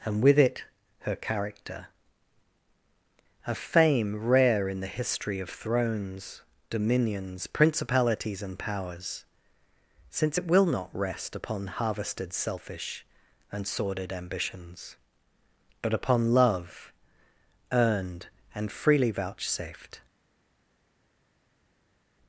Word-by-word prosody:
And 105 Hz, 0 st, -1 dB
with 140 Hz, +1 st, +8 dB
it 130 Hz, -3 st, +5 dB, 0.4 s
her -, -, -2 dB
character, 105 Hz, -1 st, -6 dB, 1.6 s
a -, -, -1 dB
fame 140 Hz, -11 st, +4 dB
rare 115 Hz, -3 st, +4 dB
in 95 Hz, 0 st, -5 dB
the 95 Hz, -, -5 dB
history 105 Hz, -3 st, -3 dB
of 95 Hz, 0 st, -6 dB
thrones, 110 Hz, -5 st, -3 dB, 0.3 s
dominions, 105 Hz, -5 st, -1 dB
principalities, 125 Hz, -9 st, +2 dB
and 95 Hz, -2 st, -8 dB
powers, 95 Hz, -4 st, -6 dB, 0.8 s
since 155 Hz, +1 st, 0 dB
it 180 Hz, 0 st, -2 dB
will 190 Hz, +4 st, +7 dB
not 95 Hz, -, -1 dB
rest 95 Hz, -2 st, -4 dB
upon 100 Hz, -3 st, -5 dB
harvested 105 Hz, -4 st, -4 dB
selfish -, -, -5 dB, 0.5 s
and 100 Hz, -1 st, -6 dB
sordid 95 Hz, -2 st, -3 dB
ambitions, 90 Hz, -1 st, -7 dB, 0.8 s
but -, -, -1 dB
upon 120 Hz, -2 st, +2 dB
love, 105 Hz, -9 st, +2 dB, 0.8 s
earned 105 Hz, -8 st, +1 dB, 0.3 s
and 105 Hz, 0 st, -4 dB
freely 145 Hz, -6 st, +4 dB
vouchsafed. 100 Hz, -2 st, -5 dB
105 Hz, 95 wpm, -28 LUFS, 95-125 Hz, 1.6 s, with